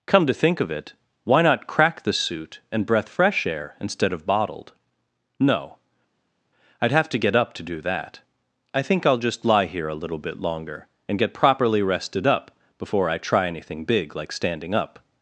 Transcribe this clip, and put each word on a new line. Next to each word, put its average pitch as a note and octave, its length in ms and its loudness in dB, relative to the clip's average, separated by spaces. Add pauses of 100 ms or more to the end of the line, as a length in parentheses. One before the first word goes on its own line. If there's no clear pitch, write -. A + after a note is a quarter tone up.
"Come F#3+ 180 6
to C3 80 0
think E3+ 260 2
of F2 120 -2
it, D2+ 240 -8 (300)
why C#3 180 4
not C#3+ 240 2
crack - 360 2
the G#2 100 -2
suit - 460 -8 (120)
and G#2+ 160 -2
breath A2 200 2
fresh - 380 0
air D2+ 340 -6
instead G2+ 320 -2
of D#2+ 140 -8
bottled? F#2+ 480 -2 (640)
"No. G2+ 380 0 (1040)
I'd A#2+ 100 0
have D#3 200 2
to B2+ 80 -2
get G#2 160 0
up A#2+ 200 2
to - 80 -12
do E2+ 200 -8
that. F2 380 -6 (520)
I C3+ 80 0
think F#3 240 0
I'll C3+ 140 4
just A#2 260 -2
lie G#2 220 6
here D#2+ 220 -6
a D#2 100 -6
little D#2+ 200 -6
bit E2 200 -8
longer D#2+ 480 -6 (200)
and G#2 120 -4
get G#2+ 160 0
properly A#2+ 480 2
rested F#2 420 -2
up B2+ 260 0 (280)
before F#2 320 -2
I E2+ 80 -2
try F#2+ 280 0
anything D#2+ 380 -8
big E2 320 -2
like D#2 160 -8
standing E2+ 420 -6
up. - 300 -4 (180)